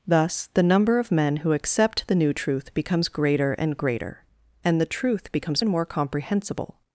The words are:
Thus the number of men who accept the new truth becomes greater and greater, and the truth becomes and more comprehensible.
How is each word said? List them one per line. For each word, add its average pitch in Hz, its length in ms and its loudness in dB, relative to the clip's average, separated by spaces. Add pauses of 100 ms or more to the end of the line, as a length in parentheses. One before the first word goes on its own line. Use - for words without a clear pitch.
Thus 170 460 0
the 185 100 4
number 208 360 4
of 240 120 -4
men 151 260 2
who 156 160 0
accept - 540 -2
the 190 80 0
new 151 180 2
truth 139 400 -4
becomes 170 340 -2
greater 143 460 0
and 151 240 -2
greater, 120 480 -6 (400)
and 165 160 2
the 160 60 2
truth 233 460 -4
becomes 151 320 -2
and 226 100 -2
more 165 160 0
comprehensible. - 960 -4 (140)